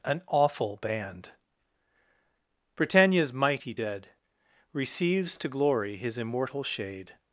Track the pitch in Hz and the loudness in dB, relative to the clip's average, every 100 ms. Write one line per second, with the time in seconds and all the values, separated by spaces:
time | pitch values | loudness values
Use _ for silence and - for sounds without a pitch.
0 | - 151 - 147 147 - 110 104 110 110 | -2 -4 0 2 2 2 -4 -4 -4 -4
1 | 95 90 - - _ _ _ _ _ _ | -4 -12 -18 -20 _ _ _ _ _ _
2 | _ _ _ _ _ _ _ - 156 190 | _ _ _ _ _ _ _ -4 4 6
3 | 190 185 143 127 139 139 127 113 110 101 | 8 6 2 2 0 0 -6 -6 -6 -6
4 | 98 _ _ _ _ _ _ 143 131 - | -12 _ _ _ _ _ _ -4 -2 0
5 | 175 190 175 - 143 135 143 127 101 101 | 2 2 0 -4 -4 0 2 2 -2 -6
6 | 120 117 113 123 127 139 135 - 98 95 | -6 -4 -4 -2 -4 -4 -6 -6 -6 -8
7 | 92 - _ | -14 -20 _